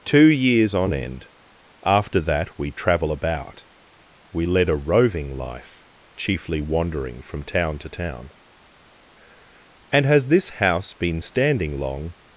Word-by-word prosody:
"Two 145 Hz, +1 st, +7 dB
years 125 Hz, -8 st, +5 dB
on 95 Hz, 0 st, +1 dB
end; 65 Hz, -2 st, -8 dB, 0.6 s
after 100 Hz, 0 st, +3 dB
that 80 Hz, -, -2 dB
we 70 Hz, 0 st, -5 dB
travel 75 Hz, -, 0 dB
about. 80 Hz, +2 st, -5 dB, 0.7 s
We 85 Hz, 0 st, -2 dB
led 90 Hz, +1 st, +2 dB
a -, -, +2 dB
roving 75 Hz, -, +1 dB
life, 65 Hz, -2 st, -12 dB, 0.3 s
chiefly 80 Hz, -2 st, -3 dB
wandering 75 Hz, -5 st, -4 dB
from 70 Hz, +2 st, -11 dB
town 80 Hz, -2 st, -2 dB
to -, -, -11 dB
town." 65 Hz, -7 st, -9 dB, 1.6 s
"And 140 Hz, 0 st, +5 dB
has 145 Hz, -2 st, +5 dB
this 175 Hz, +5 st, +4 dB
house 95 Hz, -3 st, 0 dB
been 85 Hz, -2 st, -3 dB
standing 125 Hz, -, 0 dB
long?" 70 Hz, +5 st, -7 dB
85 Hz, 130 wpm, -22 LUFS, 70-105 Hz, 1.6 s, Two